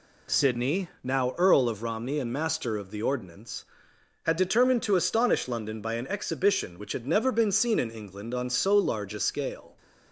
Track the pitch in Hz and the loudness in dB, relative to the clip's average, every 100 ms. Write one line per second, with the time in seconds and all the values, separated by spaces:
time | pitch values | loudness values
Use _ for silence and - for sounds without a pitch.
0 | _ _ - - 139 120 123 180 185 - | _ _ -4 2 2 2 0 -2 -4 -8
1 | 123 135 127 127 190 156 123 104 113 113 | -2 0 0 2 6 6 4 0 -4 -4
2 | 120 147 120 135 160 - 123 107 95 104 | -2 -2 -2 -2 -2 -2 -2 -2 -4 -2
3 | 117 139 92 85 117 - - - _ _ | -2 -2 -6 -14 -12 -14 -16 -20 _ _
4 | _ _ - 160 185 226 254 247 - 185 | _ _ -2 0 2 4 4 4 2 2
5 | - 220 233 165 - 120 107 110 110 117 | 2 2 4 2 0 -4 -2 -4 -2 -4
6 | 131 196 - 143 190 196 95 87 104 127 | -4 -6 -4 2 2 2 -6 -8 -6 -6
7 | 120 185 254 220 214 - 240 196 117 113 | 0 2 2 2 2 0 2 2 0 -4
8 | 104 98 113 123 123 - 190 208 165 110 | -10 -8 -4 -2 -2 -2 4 4 4 -2
9 | 101 104 - - 135 92 - - _ _ | -4 -4 -4 -2 -4 -6 -14 -20 _ _
10 | _ | _